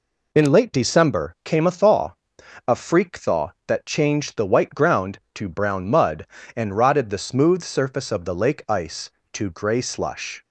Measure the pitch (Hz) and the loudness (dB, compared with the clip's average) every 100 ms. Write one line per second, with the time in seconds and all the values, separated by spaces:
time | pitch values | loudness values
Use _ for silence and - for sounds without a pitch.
0 | _ _ _ 151 147 170 247 131 113 170 | _ _ _ 2 4 4 4 -2 2 4
1 | 160 90 73 _ - 160 165 180 202 156 | 4 0 -6 _ -4 0 0 2 4 4
2 | 120 _ _ _ - - - 120 - 170 | 0 _ _ _ -20 -10 -2 -2 2 0
3 | 202 - - 85 76 _ - 117 - - | 0 -6 -2 -2 -4 _ -4 -4 -2 0
4 | 147 147 139 - 98 123 185 - 160 120 | 0 0 -4 -4 2 2 2 0 2 2
5 | 95 - _ - 101 80 104 98 92 156 | -2 -10 _ -10 -8 -2 -2 -2 0 2
6 | 101 78 - - - - 110 98 127 147 | 2 -2 -12 -20 -14 -6 -4 2 4 4
7 | 113 101 - 127 156 180 - - 135 139 | -2 -6 -4 2 2 2 -2 -4 -2 -4
8 | - 107 87 90 117 151 - 104 80 - | -6 -6 -4 -2 -2 -2 -4 -4 -4 -12
9 | - _ _ - 101 87 104 120 123 - | -16 _ _ -8 -8 -4 -2 -2 -4 -6
10 | 80 - - - _ | -6 -6 -12 -14 _